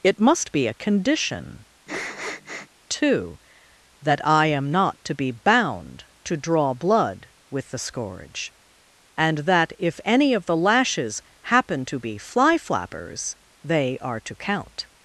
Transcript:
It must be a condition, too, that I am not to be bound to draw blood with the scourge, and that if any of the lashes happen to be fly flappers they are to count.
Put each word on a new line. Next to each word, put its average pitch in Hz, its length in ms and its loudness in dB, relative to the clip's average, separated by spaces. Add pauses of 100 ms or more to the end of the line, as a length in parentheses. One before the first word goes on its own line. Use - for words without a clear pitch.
It 202 160 4
must 262 320 4
be 135 160 2
a 113 60 -2
condition, 202 920 -2 (1200)
too, 123 500 0 (640)
that 143 240 0
I 156 200 6
am 143 240 0
not 180 340 0
to 156 100 -6
be 135 160 -2
bound 120 760 0 (200)
to 175 120 -4
draw 147 380 0
blood 147 540 0 (200)
with 135 220 -6
the 123 80 -8
scourge, - 760 -10 (640)
and 160 220 2
that 165 400 2
if 170 260 -2
any 262 300 4
of 190 120 -2
the 165 100 2
lashes 180 680 0 (200)
happen 170 440 0
to 139 120 -6
be 110 200 -8
fly 320 400 2
flappers - 760 -6 (280)
they 143 360 0
are 120 220 -6
to - 140 -12
count. - 520 -6 (180)